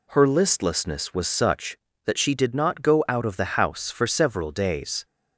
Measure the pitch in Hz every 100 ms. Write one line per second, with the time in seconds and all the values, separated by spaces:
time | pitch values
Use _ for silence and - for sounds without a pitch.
0 | _ 147 139 143 196 - 90 82 - 71
1 | - 90 90 - 110 - - - _ _
2 | - - - 135 127 131 160 - 151 156
3 | 151 123 113 92 92 - 90 78 - -
4 | 117 - 151 98 78 76 98 76 - -
5 | - _ _